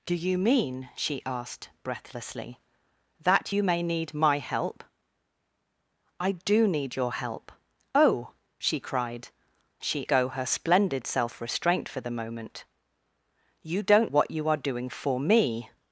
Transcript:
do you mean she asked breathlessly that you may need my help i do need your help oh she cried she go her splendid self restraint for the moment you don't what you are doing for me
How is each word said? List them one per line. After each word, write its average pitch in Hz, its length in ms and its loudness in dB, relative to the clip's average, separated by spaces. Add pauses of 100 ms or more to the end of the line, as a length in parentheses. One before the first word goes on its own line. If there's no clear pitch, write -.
do 175 100 0
you 180 220 -2
mean 180 580 0
she - 300 -4
asked 123 440 -6 (140)
breathlessly 120 760 -8 (600)
that - 340 2
you 202 120 2
may 175 200 2
need 165 320 -2
my 151 240 4
help 135 440 -4 (1400)
i 190 120 0
do 208 340 4
need 143 280 0
your 123 180 0
help - 380 -6 (440)
oh 196 360 4 (260)
she - 220 -2
cried 120 500 -4 (520)
she - 260 -4
go 127 220 4
her 127 180 -4
splendid 170 600 2
self - 340 -2
restraint 170 480 -2
for 131 120 -6
the 123 100 -8
moment 113 540 -8 (960)
you 175 220 -4
don't 208 300 4
what - 240 2
you 156 180 -2
are 156 80 2
doing 127 320 -4
for 131 320 -2
me 143 500 2 (200)